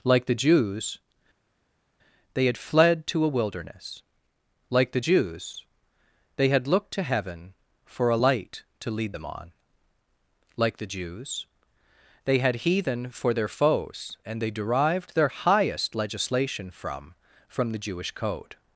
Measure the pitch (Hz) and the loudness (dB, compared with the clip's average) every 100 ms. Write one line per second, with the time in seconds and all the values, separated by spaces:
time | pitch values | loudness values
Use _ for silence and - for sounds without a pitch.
0 | 127 127 127 117 139 165 104 101 - - | 4 4 4 0 4 4 4 -4 -8 -10
1 | _ _ _ _ _ _ _ _ _ _ | _ _ _ _ _ _ _ _ _ _
2 | _ _ _ - 127 120 - 156 170 170 | _ _ _ 0 0 0 2 6 6 4
3 | - 160 156 131 107 92 85 - - - | 0 0 2 2 -2 -4 -10 -14 -16 -18
4 | _ _ _ _ _ _ _ 123 131 127 | _ _ _ _ _ _ _ 2 2 0
5 | 135 180 98 82 - - _ _ _ _ | 4 4 2 -6 -12 -16 _ _ _ _
6 | _ _ _ - 135 135 127 190 _ - | _ _ _ 0 2 2 2 0 _ -6
7 | 147 120 92 85 90 _ _ _ _ - | -2 -2 -4 -12 -14 _ _ _ _ 0
8 | 120 117 127 123 - - _ _ 123 110 | 2 4 4 2 -4 -16 _ _ -6 -4
9 | 110 85 76 71 82 _ _ _ _ _ | -4 -6 -10 -10 -14 _ _ _ _ _
10 | _ _ _ _ _ - 113 - 101 95 | _ _ _ _ _ 0 0 0 -8 -6
11 | 87 92 135 - - _ _ _ _ _ | -8 -10 -10 -12 -12 _ _ _ _ _
12 | _ _ - 135 127 120 170 185 185 123 | _ _ 0 2 2 0 0 0 0 -4
13 | 127 - 127 113 107 - 147 123 80 - | -6 -2 0 0 -2 2 2 2 -2 -12
14 | - - - 113 110 107 107 123 151 185 | -16 -14 -10 -4 -4 -2 0 2 2 0
15 | - - 147 - 175 208 160 78 - 110 | -2 0 0 2 2 4 2 -2 -4 -4
16 | 107 104 - 123 135 - 92 - 85 69 | -4 -4 -2 0 0 -4 -10 -8 -8 -8
17 | 73 - _ _ _ - 120 110 104 87 | -12 -20 _ _ _ -2 -2 -2 -6 -6
18 | 85 - 110 85 - - _ | -8 -6 -4 -4 -10 -20 _